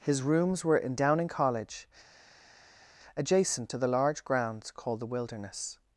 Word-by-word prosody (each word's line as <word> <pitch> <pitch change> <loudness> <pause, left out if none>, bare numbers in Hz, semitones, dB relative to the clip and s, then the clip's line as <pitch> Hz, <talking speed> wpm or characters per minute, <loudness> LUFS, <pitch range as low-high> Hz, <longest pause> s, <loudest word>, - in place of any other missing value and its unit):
His 140 -3 0
rooms 170 +4 +2
were 160 -1 +5
in 130 - -5
Downing 150 +5 +3
College, 130 -10 -2 1.3
adjacent 150 - +2
to 125 - -6
the 130 - +1
large 135 +4 +1
grounds 115 -5 -2
called 120 -3 -5
the" 115 - -8
Wilderness." 115 -5 -7
130 Hz, 140 wpm, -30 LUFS, 120-155 Hz, 1.3 s, were